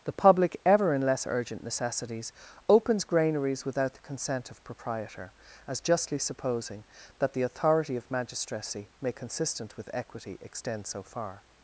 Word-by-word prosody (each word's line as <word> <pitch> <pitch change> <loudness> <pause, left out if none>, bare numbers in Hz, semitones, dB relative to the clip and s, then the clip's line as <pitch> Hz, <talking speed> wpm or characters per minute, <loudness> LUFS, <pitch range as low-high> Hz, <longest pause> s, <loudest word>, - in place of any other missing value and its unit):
The - - -5
public, 185 -3 +7
ever 190 -4 +7
in 135 - +1
less 130 -1 +2
urgent 120 -1 -3
necessities, 115 -1 -4 0.3
opens 215 -1 +6
granaries 150 -6 +1
without 135 -1 -1
the - - -21
consent 130 -2 -5
of - - -19
proprietor; 110 -6 -8 0.3
as 135 -2 -3
justly 170 -3 +2
supposing, 115 -6 -3 0.3
that 135 - +1
the 130 - 0
authority 155 +2 +2
of 120 0 -7
magistracy 110 -4 -4
may, 125 -2 -1
consistent 120 -3 -4
with - - -12
equity, - - -8
extend 110 -3 -7
so 100 -1 -6
far. 100 -2 -10
130 Hz, 150 wpm, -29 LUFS, 115-155 Hz, 0.3 s, public